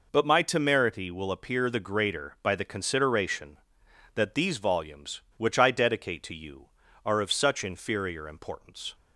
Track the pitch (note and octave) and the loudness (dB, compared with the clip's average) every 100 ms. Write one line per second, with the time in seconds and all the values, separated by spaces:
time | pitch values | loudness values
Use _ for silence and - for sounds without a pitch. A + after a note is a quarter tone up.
0 | _ C#3+ D3 D#3+ E3+ E3 C#3+ C#3+ A#2+ G#2 | _ 0 4 4 4 2 4 4 4 0
1 | F2+ F2 F#2+ F#2 - B2+ B2 A#2 F#2 G#2 | -8 -4 -4 -4 -4 -2 0 -2 -2 0
2 | G#2 E2 C#2+ - G2+ G2 G2 G#2+ - C3+ | 0 -2 -12 -4 -2 0 -4 -6 -2 0
3 | C3+ A#2 F2+ - D2 D2 _ _ _ - | 2 2 0 -4 -8 -20 _ _ _ -20
4 | - - G#2 - F#3+ C3+ G2+ F2 D#2 D2 | -10 -2 0 0 -2 0 0 0 -2 -14
5 | D2 - _ _ A2+ - B2+ B2+ A#2+ A2+ | -14 -14 _ _ 0 6 4 6 2 2
6 | - E2 - E2 D#2 C2+ C#2+ _ _ - | -6 -10 -10 -12 -14 -16 -20 _ _ -10
7 | G#2+ G#2+ G2+ - C#3+ C3 G2+ F2 - G#2+ | -2 0 0 2 2 2 -6 -8 -4 -2
8 | F#2+ D#2+ D#2 D#2 - E2 - - - - | -2 -6 -12 -12 -12 -12 -14 -14 -14 -14
9 | _ | _